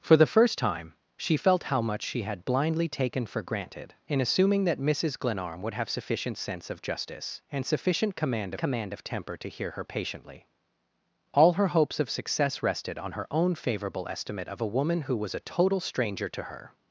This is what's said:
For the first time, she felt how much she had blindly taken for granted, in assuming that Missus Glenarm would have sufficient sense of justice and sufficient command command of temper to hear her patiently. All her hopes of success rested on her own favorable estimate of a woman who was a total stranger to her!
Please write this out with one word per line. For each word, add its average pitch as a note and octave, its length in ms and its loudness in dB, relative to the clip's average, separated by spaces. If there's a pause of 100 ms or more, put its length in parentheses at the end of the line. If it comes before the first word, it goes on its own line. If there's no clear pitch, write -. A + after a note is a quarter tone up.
For - 160 10
the D3 80 10
first - 320 6
time, E2+ 380 -2 (200)
she - 220 0
felt F#3 260 4
how C3 160 2
much A2 220 0
she - 220 -4
had G2 200 -4
blindly D#3 440 2
taken B2+ 400 -2
for G#2+ 160 -4
granted, - 500 -6 (140)
in C#3+ 120 2
assuming G3 440 2
that F3 160 0
Missus C#3+ 360 0
Glenarm F#2 460 -2
would G#2+ 140 -4
have A#2 160 -4
sufficient - 480 -4
sense F#2 320 -8
of F2+ 100 -8
justice - 720 -8
and C3+ 120 -4
sufficient F3+ 520 0
command A2 420 -2
command A#2 380 -2
of - 100 -12
temper G2 320 -6
to G2 140 -10
hear F#2+ 220 -6
her F#2+ 120 -8
patiently. C#2+ 640 -8 (840)
All E3 200 8
her F#3+ 140 2
hopes D#3 320 2
of C#3 100 0
success - 540 -2
rested F#2+ 340 -2
on F#2 140 -6
her F#2+ 180 -6
own F3 240 2
favorable G2 540 -4
estimate F#2 400 -6
of G2+ 140 -6
a G#2+ 120 -2
woman D#3 280 0
who C3 160 -2
was G#2 180 -4
a - 60 -4
total F#3 420 0
stranger G#2 480 -2
to - 140 -8
her! - 300 -12 (180)